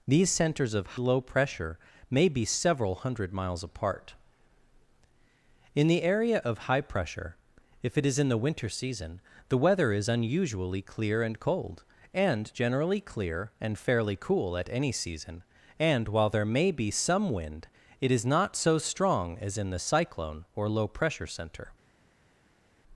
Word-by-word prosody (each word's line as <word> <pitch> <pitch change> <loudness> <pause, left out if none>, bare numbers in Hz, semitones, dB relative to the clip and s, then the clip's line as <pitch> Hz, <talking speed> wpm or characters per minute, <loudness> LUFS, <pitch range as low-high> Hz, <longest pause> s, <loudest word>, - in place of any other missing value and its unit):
These 170 +8 +6
centers 155 - +2
of 100 0 -4
low 125 +1 +3
pressure 125 - -1 0.3
may 155 +9 +6
be 125 -8 -1
several 110 - +2
hundred 105 -5 -5
miles 95 -3 -4
apart. - - -5 1.6
In 145 +2 +5
the 170 +1 +4
area 210 +5 +3
of 115 -2 -2
high 130 +3 +1
pressure, - - -6 0.5
if 125 +4 -4
it 150 - +3
is 140 0 +2
in 145 -2 +4
the 120 - +3
winter 135 -1 -1
season, 95 -7 -6 0.3
the 130 - +3
weather 165 - +5
is 100 +2 0
unusually 110 - -1
clear 110 +2 -1
and 110 -1 -3
cold, - - -3 0.3
and 170 - +1
generally 145 - +1
clear 100 - -6
and 110 -3 -4
fairly 115 -5 +1
cool 90 - -1
at 90 - -5
any 130 +1 0
season, 85 -1 -6 0.4
and 145 -9 +3
while 110 0 +3
there 105 -1 +1
may 135 - +3
be 110 - -2
some 190 - +2
wind 80 -4 -7 0.3
it 130 - +2
is 125 -2 +3
not 160 +9 +3
so 160 -1 +4
strong 155 - 0
as 100 -1 -5
in 100 -3 -3
the 90 - -4
cyclone 85 - -1
or 105 0 -1
low 110 0 0
pressure - - -2
center. - - -11
120 Hz, 155 wpm, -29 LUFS, 100-155 Hz, 1.6 s, These